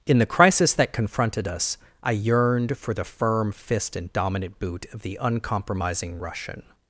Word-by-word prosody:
In 145 - +6
the 115 - +5
crisis 175 - +7
that 145 -5 +2
confronted 115 0 -2
us, - - -1 0.3
I - - +1
yearned 120 +3 +2
for 115 - -5
the 90 - -4
firm 110 +5 -1
fist 100 - -4
and 90 +1 -8
dominant 95 0 -3
boot 90 -3 -7
of 110 - -13
the 95 +1 -8
uncompromising 100 -8 -3
Russian. 90 - -9
110 Hz, 165 wpm, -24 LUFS, 95-120 Hz, 0.3 s, crisis